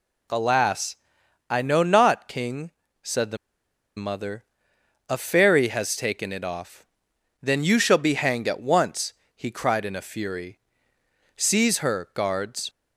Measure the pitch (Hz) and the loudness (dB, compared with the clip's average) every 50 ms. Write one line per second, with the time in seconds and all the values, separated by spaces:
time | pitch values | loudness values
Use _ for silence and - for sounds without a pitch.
0 | _ _ _ _ _ _ 117 117 113 120 127 131 123 104 95 - - - - _ | _ _ _ _ _ _ -4 -2 2 2 4 4 4 2 0 -4 -6 -10 -10 _
1 | _ _ _ _ _ _ _ _ _ _ 120 123 127 135 143 160 175 175 190 214 | _ _ _ _ _ _ _ _ _ _ -2 -2 0 2 2 2 4 4 6 6
2 | 240 220 143 - _ - - 135 123 120 127 143 156 170 _ _ _ _ _ _ | 6 6 4 0 _ -10 -6 -6 -6 -4 -6 -8 -12 -14 _ _ _ _ _ _
3 | _ - - 123 117 104 110 110 _ _ _ _ _ _ _ _ _ _ _ 104 | _ -4 -2 -2 -2 -2 -4 -12 _ _ _ _ _ _ _ _ _ _ _ -8
4 | 101 101 101 98 104 101 104 113 _ _ _ _ _ _ _ _ _ _ _ _ | -6 -6 -6 -6 -6 -10 -10 -10 _ _ _ _ _ _ _ _ _ _ _ _
5 | _ - 127 - - - - 170 190 202 180 147 127 113 107 117 104 - - - | _ -6 -6 -6 -4 0 4 6 6 6 6 4 4 2 -2 -4 -4 -4 -6 -4
6 | 127 110 104 - 110 98 95 95 92 92 87 87 90 - - - _ _ _ _ | -4 -4 -4 -4 -6 -8 -8 -6 -6 -6 -8 -8 -10 -14 -20 -20 _ _ _ _
7 | _ _ _ _ _ _ _ _ - 127 139 143 147 170 220 240 - - 196 156 | _ _ _ _ _ _ _ _ -2 0 0 0 2 2 4 4 6 4 4 4
8 | 147 156 143 - - 135 123 120 107 107 95 - 120 127 165 180 147 98 - - | 4 0 0 0 0 -2 -2 0 -2 -4 -4 -4 0 2 2 2 2 0 -4 -8
9 | - - _ _ _ _ _ _ - 120 - - - 131 113 110 101 101 98 92 | -8 -8 _ _ _ _ _ _ -10 -8 -8 -2 0 0 0 0 -2 -4 -8 -8
10 | - - - 113 104 98 92 90 87 90 104 _ _ _ _ _ _ _ _ _ | -10 -10 -10 -8 -6 -6 -6 -8 -10 -12 -16 _ _ _ _ _ _ _ _ _
11 | _ _ _ _ _ _ _ - - - 190 214 233 233 190 - - 131 110 92 | _ _ _ _ _ _ _ -4 -2 0 2 2 2 2 0 0 -2 -2 -2 -2
12 | 87 _ _ - 104 95 95 95 101 110 120 - - - _ _ _ _ _ | -6 _ _ -4 -2 -2 -2 -2 -4 -6 -8 -10 -10 -10 _ _ _ _ _